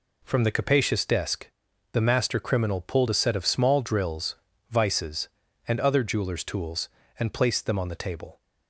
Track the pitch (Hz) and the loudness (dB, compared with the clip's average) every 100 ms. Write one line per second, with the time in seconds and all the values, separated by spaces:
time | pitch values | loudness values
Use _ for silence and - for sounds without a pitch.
0 | _ _ - 131 110 - - 143 - 123 | _ _ -2 2 2 0 2 2 4 -2
1 | - 107 82 - - _ _ _ _ 120 | 0 0 0 -8 -10 _ _ _ _ 0
2 | 110 127 - 113 - 120 110 95 - 131 | 2 2 0 -4 0 0 2 -2 0 0
3 | 123 107 123 101 - - 127 143 117 107 | 2 2 0 0 -2 2 2 2 2 0
4 | 90 80 - - _ _ _ 117 107 - | 0 -4 -8 -10 _ _ _ 0 2 0
5 | 80 76 - _ _ _ - 113 139 135 | -4 -8 -10 _ _ _ -4 0 2 2
6 | 117 107 92 85 - 104 82 82 - _ | 0 -2 -2 -4 -4 -6 -4 -6 -8 _
7 | _ - 113 - 123 - - 101 90 - | _ -4 -4 0 0 0 -2 -2 -4 -6
8 | 98 80 - - _ _ | -6 -8 -10 -16 _ _